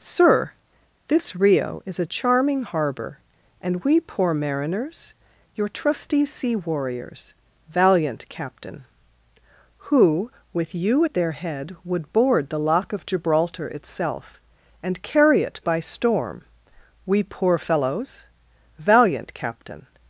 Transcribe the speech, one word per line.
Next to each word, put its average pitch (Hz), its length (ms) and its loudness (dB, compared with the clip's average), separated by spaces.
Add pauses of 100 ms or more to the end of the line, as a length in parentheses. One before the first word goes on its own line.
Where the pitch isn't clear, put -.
"Sir, 147 500 4 (560)
this - 260 0
Rio 185 500 2
is 185 140 -8
a 170 80 -2
charming 262 560 0
harbour, 143 580 -4 (420)
and 180 220 -4
we 302 160 2
poor 180 340 -2
mariners, 151 800 -4 (440)
your 208 120 -2
trusty 294 560 0
sea 240 300 -2
warriors, 139 800 -6 (340)
valiant 175 600 2
Captain! - 580 -12 (1040)
who, 202 400 4 (220)
with 170 200 -4
you 220 320 0
at 320 120 0
their 170 180 0
head, 151 540 -8
would 175 260 -4
board 220 380 2
the 151 100 -4
Lock 160 320 0
of 196 140 -8
Gibraltar 165 640 -2
itself, - 720 -8 (420)
and 180 180 -4
carry 294 420 4
it - 200 -8
by 165 160 0
storm, 143 640 -2 (600)
we 196 180 2
poor 180 340 0
fellows, 156 680 -2 (520)
valiant 185 560 4
Captain! 117 540 -10 (220)